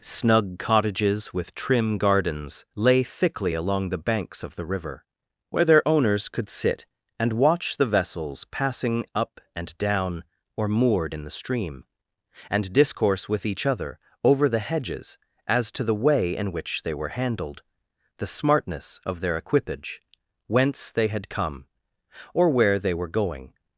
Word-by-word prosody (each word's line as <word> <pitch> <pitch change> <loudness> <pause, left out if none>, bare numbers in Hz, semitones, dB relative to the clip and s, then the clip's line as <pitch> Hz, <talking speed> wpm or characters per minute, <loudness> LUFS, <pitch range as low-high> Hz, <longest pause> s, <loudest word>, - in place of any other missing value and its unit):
Snug 110 -6 +3
cottages 105 -1 +1
with 90 -1 -5
trim 110 -5 +1
gardens 90 -8 0
lay 125 +4 +5
thickly 115 - -1
along 95 +3 -1
the 90 - -2
banks 100 +3 -3
of - - -13
the 85 - -7
river, 80 -6 -6 0.5
where 170 - +2
their 155 -2 +8
owners 110 -10 +3
could - - -5
sit - - 0 0.3
and 115 0 +1
watch 150 +9 +3
the 135 -6 +2
vessels 80 -8 0
passing 125 -4 -1
up - - -3
and 85 -1 -8
down 95 -4 -1 0.3
or 110 -1 -1
moored 105 - +2
in 75 -1 -7
the 75 - -11
stream, 90 - -4 0.7
and 100 -2 -1
discourse 105 -8 +3
with 105 +1 -2
each 100 +3 -2
other 135 -2 -2 0.2
over 140 +1 +6
the 115 -4 -1
hedges 160 -5 -4 0.3
as 115 -1 +2
to 130 - -4
the 110 -1 +1
way 115 -6 +2
in 100 -2 -3
which 85 - -4
they - - -3
were - - -6
handled, 115 - -4 0.6
the - - -4
smartness 150 - +1
of 90 -2 -4
their 85 -3 -1
equipage, 80 - -2 0.5
whence 130 +5 +2
they 115 - +2
had 105 -1 -5
come, 75 -10 -5 0.7
or 175 -1 +5
where 105 -7 +4
they 90 - 0
were 85 0 -4
going. 80 -9 -3
105 Hz, 155 wpm, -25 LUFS, 90-125 Hz, 0.7 s, their